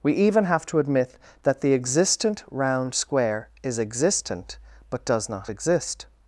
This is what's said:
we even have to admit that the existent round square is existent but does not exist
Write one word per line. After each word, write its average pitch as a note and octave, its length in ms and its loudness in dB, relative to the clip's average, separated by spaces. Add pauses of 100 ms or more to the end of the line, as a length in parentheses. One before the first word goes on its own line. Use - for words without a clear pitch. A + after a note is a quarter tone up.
we D3 100 2
even G#3 320 4
have F3 220 0
to E3 120 0
admit C3+ 380 0 (260)
that C3+ 180 2
the C#3 120 4
existent D3 760 0
round C3 460 -2
square A2+ 540 -2 (140)
is A#2+ 160 -4
existent A2+ 800 -2 (320)
but - 160 -8
does A2+ 240 0
not G2+ 220 -10
exist - 580 -4 (200)